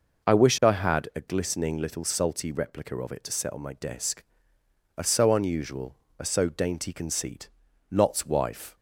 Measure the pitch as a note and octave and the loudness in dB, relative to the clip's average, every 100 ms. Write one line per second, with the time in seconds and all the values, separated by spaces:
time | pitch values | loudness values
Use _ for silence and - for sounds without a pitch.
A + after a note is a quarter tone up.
0 | _ _ - G#2+ B2+ - A#2 G2 F2+ D#2+ | _ _ 4 6 6 8 4 4 0 0
1 | - D#2+ - F#2 F2+ F2 D#2+ D#2 D#2 F2 | -2 -12 -4 -4 -2 -2 -2 -2 -4 -4
2 | E2 - E2+ D2+ E2 D2 D2 - - B1+ | -6 0 0 0 -6 -4 -6 -8 -8 -8
3 | B1+ - - - - C#2 C#2+ C2+ C#2+ B1 | -8 -10 -8 -6 -6 -8 -12 -10 -10 -6
4 | - - _ _ _ _ _ _ _ - | -6 -8 _ _ _ _ _ _ _ -6
5 | F2 - A2+ G#2+ F#2+ E2 C#2 C2+ C2 - | -2 4 6 6 2 -2 -4 -8 -10 -14
6 | _ _ - - F2 D#2 F2+ F2 - - | _ _ -4 0 0 0 -2 -2 -8 -8
7 | E2 - B1 - - _ _ _ _ F#2+ | -6 -6 -6 -12 -20 _ _ _ _ 2
8 | G#2 - - D2 B1 - - _ | 2 2 0 0 0 -6 -18 _